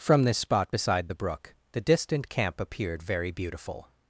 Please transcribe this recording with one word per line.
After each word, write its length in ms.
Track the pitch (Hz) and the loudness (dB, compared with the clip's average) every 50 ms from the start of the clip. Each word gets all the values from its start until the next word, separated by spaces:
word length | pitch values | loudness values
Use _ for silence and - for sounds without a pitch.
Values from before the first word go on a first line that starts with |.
From 220 | - - 156 143 131 | 6 6 6 6 6
this 160 | 123 110 - | 4 2 0
spot 340 | - _ - 101 92 _ | 0 _ 2 2 2 _
beside 380 | - 107 - - 95 90 90 | -2 -4 0 0 0 0 0
the 80 | 85 87 | -4 -6
brook 420 | - 98 90 78 - - - - _ _ _ | -6 -4 -6 -6 -6 -12 -20 -20 _ _ _
the 80 | - 123 | -8 -4
distant 480 | 104 - 160 - - - 160 143 131 | 2 2 2 2 2 -4 -4 -4 -4
camp 320 | _ - - 110 90 - - | _ -2 -2 -2 -2 -2 -6
appeared 420 | 117 _ - - 110 87 82 80 | -8 _ -6 -6 -4 -4 -4 -6
very 300 | 82 92 98 87 87 90 | -4 -4 -4 -2 -2 -4
beautiful. 560 | 87 - 95 85 - 85 - - - - - _ _ _ _ | -6 -6 -8 -8 -8 -10 -10 -10 -12 -12 -14 _ _ _ _